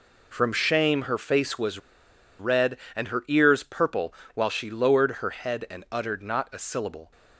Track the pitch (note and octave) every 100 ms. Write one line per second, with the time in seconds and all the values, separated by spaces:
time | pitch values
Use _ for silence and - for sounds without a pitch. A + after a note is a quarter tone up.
0 | _ _ _ - A#2+ A2 - D#3 D#3 D3
1 | B2+ A#2+ - C#3 C3+ - A2 G2+ _ _
2 | _ _ _ - G#2 B2+ B2+ B2+ - A2
3 | A#2 B2 - D3 D3 C#3 - - E3 G#2
4 | E2 - - - A2 - A2 A2+ B2+ C3+
5 | C3+ A#2 G2+ - B2+ A#2+ - F#2 F#2 A#2
6 | A2+ G2+ G2+ A#2+ - G#2+ - C3+ G2+ D#2+
7 | D#2+ _ _